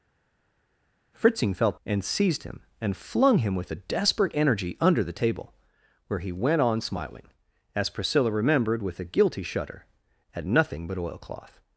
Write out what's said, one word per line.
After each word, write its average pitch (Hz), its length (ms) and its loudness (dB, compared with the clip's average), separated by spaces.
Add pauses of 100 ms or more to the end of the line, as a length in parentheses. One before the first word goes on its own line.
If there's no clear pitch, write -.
(1120)
Fritzing 170 400 2
felt 107 320 0
and 101 180 0
seized - 400 0
him - 180 -12 (200)
and 101 140 0
flung 240 440 2
him 104 140 2
with 90 160 -4
a - 60 -4
desperate 185 580 -2
energy 107 460 0
under 160 240 4
the 82 80 -4
table, - 420 -2 (540)
where 95 120 -2
he 92 120 -6
went 139 300 0
on 113 200 2
smiling, - 460 -8 (480)
as 101 140 0
Priscilla 113 420 0
remembered 113 500 2
with 92 180 -4
a 92 40 -6
guilty 156 380 0
shudder, - 440 -6 (480)
at 80 120 -6
nothing 92 420 0
but 92 100 -4
oilcloth. - 600 -10 (160)